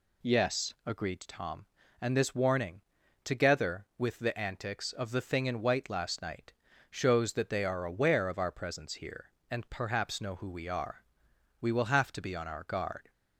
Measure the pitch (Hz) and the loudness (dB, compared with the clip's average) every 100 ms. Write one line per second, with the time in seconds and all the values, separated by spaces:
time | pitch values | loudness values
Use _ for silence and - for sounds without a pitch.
0 | _ _ 120 120 90 - - - - 110 | _ _ 2 2 2 -2 -6 -8 -8 -4
1 | 101 90 - - 85 85 - _ _ _ | -4 -4 -12 -10 -10 -10 -14 _ _ _
2 | 123 131 131 123 131 131 101 92 _ _ | 0 2 2 2 2 2 -2 -8 _ _
3 | _ _ - 131 139 139 95 92 - - | _ _ -6 4 6 6 2 -2 -10 -2
4 | 120 - 117 - 101 95 101 101 - - | -2 0 -2 -2 -6 -4 -8 -6 -8 -6
5 | 117 123 - 135 131 120 117 131 - 95 | -2 -2 0 0 0 0 2 0 0 -4
6 | 87 - 85 - - _ _ - _ - | -4 -6 -8 -10 -16 _ _ -20 _ 2
7 | 131 120 113 - 110 107 95 92 87 92 | 6 6 4 -2 -2 0 0 -2 -4 2
8 | 147 139 95 92 90 - 90 85 78 - | 4 4 2 0 -2 -2 -8 -8 -10 -10
9 | - - - _ _ 120 - - 113 117 | -10 -12 -16 _ _ -6 -6 -6 -2 0
10 | 104 - 104 92 101 87 85 90 73 - | 0 -4 -6 -6 -8 -6 -4 -2 -4 -8
11 | _ _ _ _ _ _ 117 117 113 139 | _ _ _ _ _ _ 2 2 4 4
12 | 131 - 95 87 82 78 - 98 80 - | 2 -4 -6 -6 -6 -8 -4 -2 -2 -6
13 | _ _ _ | _ _ _